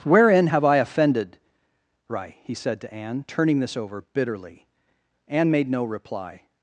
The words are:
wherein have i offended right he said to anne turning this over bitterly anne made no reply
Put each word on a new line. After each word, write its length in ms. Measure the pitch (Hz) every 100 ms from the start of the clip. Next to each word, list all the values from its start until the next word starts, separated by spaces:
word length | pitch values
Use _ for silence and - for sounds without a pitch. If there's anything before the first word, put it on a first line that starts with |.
wherein 440 | 147 196 233 185
have 200 | 170 156
i 120 | 143 143
offended 600 | 120 - 147 120 95 - _ _ _ _ _ _ _
right 280 | 110 92 -
he 120 | -
said 260 | 117 131 104
to 140 | 117
anne 300 | 107 110 127 139
turning 340 | - 160 143
this 160 | 123 127
over 280 | 104 101 _
bitterly 520 | 139 120 104 90 85 _ _ _ _ _ _ _
anne 240 | 147 165
made 180 | 151 135
no 160 | 127
reply 580 | 120 104 - 104 90 90 _ _